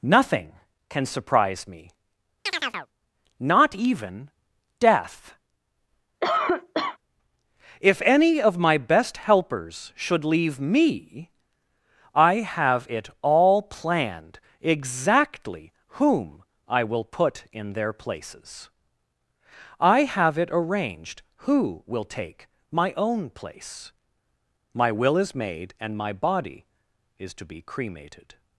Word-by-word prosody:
Nothing - - +3 0.4
can - - -3
surprise 95 -1 0
me, 85 -5 -20 1.5
not 285 - +5
even 145 - -4 0.5
death. 230 -2 +2 2.5
If 195 -1 +5
any 305 +3 +5
of 215 -5 +3
my 160 -3 +4
best 150 - +1
helpers 180 - 0
should 170 -3 -1
leave 160 -2 0
me, 185 - 0 0.8
I 165 +4 +6
have 140 - 0
it 110 -3 -7
all 180 +8 +5
planned 140 - -5 0.2
exactly 150 - 0 0.3
whom 215 - 0 0.3
I 125 -1 +1
will 115 +1 -4
put - - -2
in 105 -2 -11
their 110 0 -3
places. 110 - -12 1.1
I 200 - +5
have 165 - +1
it 170 +1 0
arranged 165 - -3 0.3
who 280 0 0
will - - -6
take - - -12 0.2
my 170 +3 0
own 210 - -2
place, - - -15 0.8
my 120 -1 +1
will 130 +9 +2
is 195 -4 -1
made 95 -6 -8
and 110 -1 -7
my 105 0 -5
body 95 - -4 0.5
is - - -13
to - - -16
be 80 - -17
cremated. 85 - -12
155 Hz, 105 wpm, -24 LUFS, -, 2.5 s, I